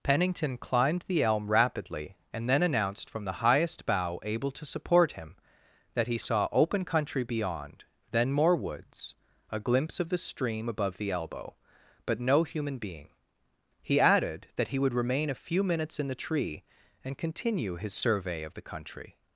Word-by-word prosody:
Pennington 150 -2 +1
climbed 135 +9 +1
the 175 -4 +1
elm 110 -2 +1
rapidly 105 -6 0 0.2
and 115 +2 -5
then 135 +6 +4
announced 110 - 0
from 110 -2 -8
the 95 +4 -5
highest 145 +8 +3
bough 90 -2 -1
able 110 +6 -3
to 150 +3 -10
support 175 +2 +4
him 80 +2 -13 0.6
that - - 0
he 120 -1 -1
saw 110 -2 +5
open 185 +4 +2
country 155 -6 -1
beyond, 95 -11 -5 0.3
then 120 +3 +1
more 155 +5 +4
woods, 165 - -6 0.4
a 110 - -3
glimpse 130 +8 0
of 175 -2 -2
the 180 - 0
stream 115 -9 -1
above 100 -5 -3
the 100 -2 -3
elbow, 85 -3 -6 0.5
but - - -1
no 135 +6 +4
human 145 -5 -5
being. 90 -9 -10 0.7
He - - +2
added - - +3
that - - -1
he 135 - -2
would 135 -2 +1
remain 125 +5 0
a 135 - -2
few 175 +9 -2
minutes 165 -5 +1
in 145 - -1
the 130 - -4
tree 140 - -4 0.4
and 135 +1 -7
continue 160 - -2
his 100 +3 -2
survey 95 -9 +5
of 80 - -10
the - - -12
country. - - -12
125 Hz, 175 wpm, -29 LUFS, 105-155 Hz, 0.7 s, saw